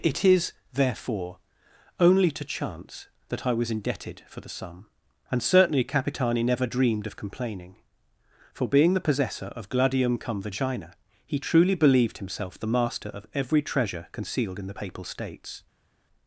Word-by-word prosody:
It 165 +4 +1
is, 185 -2 +6 0.2
therefore, 115 -8 -1 0.6
only 180 0 +6
to - - -7
chance - - -7 0.2
that - - -5
I 125 - +2
was 120 0 -1
indebted 110 -2 -5
for - - -12
the - - -16
sum, 90 +4 -10 0.4
and 125 -2 -1
certainly 165 -3 +6
Capitani 125 -4 0
never 125 +1 +2
dreamed 120 -4 +1
of 110 - -8
complaining, 100 -4 -7 0.8
for - - -3
being 150 +5 +6
the 190 -1 0
possessor 135 -9 -1
of 115 -5 -11
'gladium 130 -1 +2
cum 115 -7 -4
vagina' 100 -3 -4 0.3
he 145 -3 -3
truly 175 +6 +4
believed 130 -7 +4
himself 95 -1 -7
the 110 - -5
master 120 -2 0
of 100 +1 -11
every 140 +2 +2
treasure 100 - -2
concealed 105 -3 -4
in 95 - -7
the 100 - -8
Papal 95 -2 -9
States. - - -9
125 Hz, 155 wpm, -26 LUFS, 105-140 Hz, 0.8 s, is